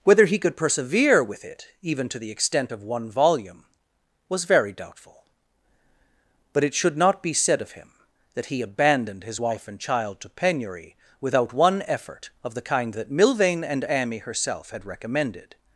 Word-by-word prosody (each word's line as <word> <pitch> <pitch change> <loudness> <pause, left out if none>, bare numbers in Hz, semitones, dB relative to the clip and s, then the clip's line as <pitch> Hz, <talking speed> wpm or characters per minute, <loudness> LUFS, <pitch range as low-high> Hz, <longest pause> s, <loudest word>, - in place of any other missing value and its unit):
Whether 210 +2 +9
he 210 +2 0
could 175 -3 -1
persevere 160 - +4
with - - -11
it 470 -1 -16 0.2
even 145 -7 -3
to 125 - -7
the 110 -1 -10
extent 125 +3 0
of 110 -3 -10
one 115 +1 -6
volume 115 - +1 0.6
was 185 -1 -2
very 100 - +4
doubtful. 95 - -18 1.3
But 145 - +2
it 145 - 0
should 175 -4 +2
not 190 +4 +3
be 165 -3 -3
said - - +4
of - - -10
him - - -21 0.4
that - - -6
he 130 -3 -5
abandoned 110 -3 +1
his 115 +1 -8
wife 115 -3 -4
and 100 -2 -14
child 115 -8 -3
to - - -13
penury 115 - -3 0.2
without 130 -3 0
one 185 +8 +4
effort - - -7
of - - -8
the - - -7
kind 115 -2 -2
that 110 +1 -9
Milvain 185 - +3
and 145 -3 -3
Amy 120 -5 -1
herself - - -4
had - - -12
recommended. 120 -5 -5
135 Hz, 175 wpm, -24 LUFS, 115-175 Hz, 1.3 s, Whether